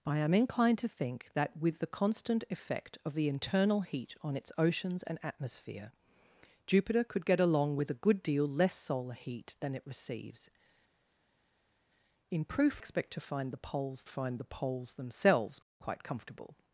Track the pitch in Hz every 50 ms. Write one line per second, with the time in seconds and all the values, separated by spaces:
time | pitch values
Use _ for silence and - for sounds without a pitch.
0 | _ 156 147 151 151 151 175 208 254 247 - 240 233 233 233 214 - 214 - -
1 | 147 123 123 117 - - _ 151 147 - - 151 156 170 160 - - - - -
2 | 202 208 220 - - - 226 226 - _ 190 - - - 123 - _ - - -
3 | _ 160 139 156 151 147 139 135 - - - 190 196 208 208 208 185 - - 135
4 | 113 - - - - 151 135 135 - - - - 160 170 165 - - 185 180 180
5 | - - 165 - - 151 - _ 143 120 - - - - 104 98 104 110 _ _
6 | _ _ _ _ _ _ _ _ - - _ _ _ - 185 196 190 - 220 233
7 | 240 _ - 190 165 - 185 175 185 175 160 147 147 147 143 139 147 - 135 -
8 | - 208 220 190 - 160 143 143 147 147 139 147 180 185 - - - - 143 127
9 | 123 127 120 - - 131 123 113 - - - _ - 139 135 131 _ 139 123 -
10 | - - 123 110 110 110 110 - - - _ _ _ _ _ _ _ _ _ _
11 | _ _ _ _ _ _ _ _ _ _ _ _ _ _ _ _ _ _ _ _
12 | _ _ _ _ _ _ 190 160 151 - - - 285 294 - - - - - 175
13 | - _ - - - - 147 139 135 131 120 - - - - 143 139 135 131 131
14 | - - - 139 131 127 123 113 127 _ - - 139 131 131 127 123 - - -
15 | 131 120 - - - 196 175 123 107 92 - - _ _ _ _ - - 98 -
16 | - - 139 110 - - 104 - - - - _ _ _